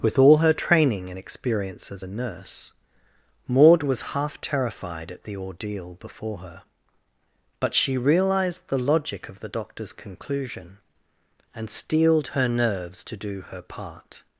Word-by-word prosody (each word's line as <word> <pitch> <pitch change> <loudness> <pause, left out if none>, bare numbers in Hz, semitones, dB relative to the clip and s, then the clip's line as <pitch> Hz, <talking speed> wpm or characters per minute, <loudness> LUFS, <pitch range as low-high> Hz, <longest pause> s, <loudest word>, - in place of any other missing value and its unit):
With 110 - 0
all 140 +3 +10
her 160 0 +5
training 130 - +2
and 90 - -9
experience 100 -2 -5
as 100 -1 -8
a 95 - -8
nurse, 100 -2 -8 0.8
Maud 150 +6 +8
was 135 -4 -2
half 145 +1 -3
terrified 90 - -4
at 90 - -13
the 105 -2 -8
ordeal 95 -1 -8
before 105 +1 -9
her. 90 -2 -14 1.0
But - - -1
she 130 -1 +3
realized 180 +6 +2
the 135 - -1
logic 145 +4 -1
of - - -15
the - - -9
doctor's - - -8
conclusion 100 -3 -8 0.8
and 110 -2 -7
steeled 155 +3 +3
her 130 -2 0
nerves 100 -7 -1
to 115 - -7
do 100 -2 -7
her 90 -1 -12
part. 90 - -14
115 Hz, 145 wpm, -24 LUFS, 95-145 Hz, 1.0 s, all